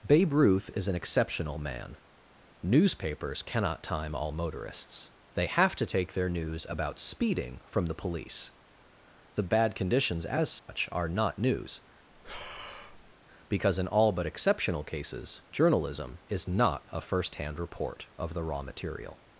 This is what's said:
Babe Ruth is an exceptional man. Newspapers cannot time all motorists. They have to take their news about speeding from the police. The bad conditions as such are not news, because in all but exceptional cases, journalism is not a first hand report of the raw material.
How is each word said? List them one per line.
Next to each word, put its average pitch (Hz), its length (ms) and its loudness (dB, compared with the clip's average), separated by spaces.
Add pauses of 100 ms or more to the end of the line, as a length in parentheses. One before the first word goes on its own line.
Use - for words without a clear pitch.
Babe 156 300 6
Ruth 107 420 6
is 92 120 0
an 92 80 2
exceptional 82 640 0
man. 60 360 -6 (680)
Newspapers 87 800 2
cannot 95 400 0
time 78 320 -4
all 76 160 -2
motorists. 73 800 -6 (240)
They 90 120 2
have 185 280 2
to 104 120 0
take 92 260 0
their 92 160 0
news 80 400 -2
about 76 320 -4
speeding 76 680 -2
from 92 200 0
the - 120 -4
police. - 540 -6 (840)
The 107 80 2
bad 110 320 2
conditions 92 500 0
as 156 260 0
such - 420 -6
are 87 160 0
not 101 280 0
news, 98 440 -2 (1700)
because 95 300 4
in 92 80 0
all 107 240 6
but 87 160 -2
exceptional 82 560 0
cases, - 580 -6 (100)
journalism 73 680 2 (100)
is 101 180 -2
not 92 440 2
a 80 100 -4
first - 340 -2
hand 78 220 -6
report 82 500 -6 (120)
of 80 160 -4
the 82 80 -2
raw 73 180 -2
material. - 580 -8 (200)